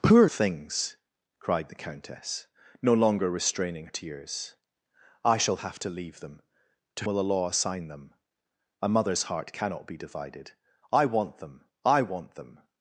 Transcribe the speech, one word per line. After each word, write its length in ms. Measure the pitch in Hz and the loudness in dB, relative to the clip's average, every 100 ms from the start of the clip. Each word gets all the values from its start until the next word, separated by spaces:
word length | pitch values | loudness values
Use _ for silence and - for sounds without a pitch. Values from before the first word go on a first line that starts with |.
"Poor 260 | - 226 | 10 10
things!" 720 | 202 - 104 80 76 - - - _ _ _ _ | 8 4 0 0 -8 -8 -8 -10 _ _ _ _
cried 300 | - 85 80 | -2 -2 -2
the 60 | |
Countess, 720 | - - 73 - 65 - - - _ - - | -12 -12 -12 -14 -14 -12 -12 -14 _ -20 -2
no 120 | 123 | 2
longer 360 | 113 110 104 92 | 6 4 4 0
restraining 580 | 87 - - 90 82 80 | 0 -2 -2 -4 -4 -12
tears, 680 | - 85 71 71 - - _ _ _ _ _ _ _ | -12 -10 -12 -10 -12 -12 _ _ _ _ _ _ _
"I 140 | 120 113 | 0 2
shall 200 | - 95 | 0 -2
have 220 | 98 - | -6 -8
to 100 | 98 | -8
leave 300 | 90 87 - | -8 -10 -12
them. 220 | 76 73 _ _ _ _ _ - | -16 -16 _ _ _ _ _ -6
To 100 | |
will 100 | 107 | -2
the 100 | 101 | -2
law 240 | 98 95 90 | 0 0 0
assign 400 | - 98 92 80 | -2 -2 -4 -8
them? 260 | 73 69 _ _ _ _ _ _ _ | -14 -18 _ _ _ _ _ _ _
A 60 | 104 | 2
mother's 360 | 113 101 92 | 2 2 -2
heart 280 | - 82 - | -2 -6 -8
cannot 340 | - 101 87 - | -6 -6 -6 -12
be 100 | 82 | -12
divided; 560 | 78 78 71 69 - _ _ _ _ | -10 -10 -10 -12 -18 _ _ _ _
I 140 | 131 143 | 2 4
want 320 | 110 95 - | 2 -2 -8
them, 260 | 78 65 _ _ | -16 -16 _ _
I 180 | 123 143 | 2 2
want 320 | 107 92 80 | 2 -6 -10
them." 280 | - 64 62 _ _ | -16 -18 -20 _ _